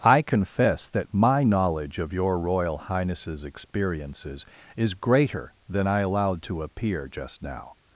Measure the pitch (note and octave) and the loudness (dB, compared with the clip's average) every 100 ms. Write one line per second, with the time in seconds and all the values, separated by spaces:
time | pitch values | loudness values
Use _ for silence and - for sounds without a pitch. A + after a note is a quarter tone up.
0 | A#2 C#3+ - A#2 F#2+ - B2 D#2+ - G#2+ | 8 6 6 2 2 2 2 2 -2 -4
1 | - G2 A2+ C#3 C3 G2 F#2 D#2 D2 D#2+ | -2 2 4 6 4 4 2 0 -6 -6
2 | D#2+ F2+ F#2+ F2+ E2+ F#2 F2 D2+ - F#2 | -4 -2 0 0 0 0 -2 -4 -4 -2
3 | F2+ F2 - D#2 C#2+ - - G#2 G2 D#2+ | -2 -4 -8 -10 -10 -14 -8 -4 -2 -4
4 | C#2+ C#2+ D2+ C#2 - - - - A2+ F#2 | -8 -12 -12 -12 -16 -20 -18 -2 -2 0
5 | A#2 B2+ D3 D#2+ - _ - G2 G2 G2+ | 2 4 4 -2 -10 _ -6 -2 0 0
6 | G2 G2+ G2+ F2 - E2+ D#2 - G#2+ E2+ | 0 0 0 -2 -6 -8 -8 -6 -4 -4
7 | C#2 - C2 - C#2+ C2 - - _ | -6 -10 -12 -12 -12 -12 -14 -20 _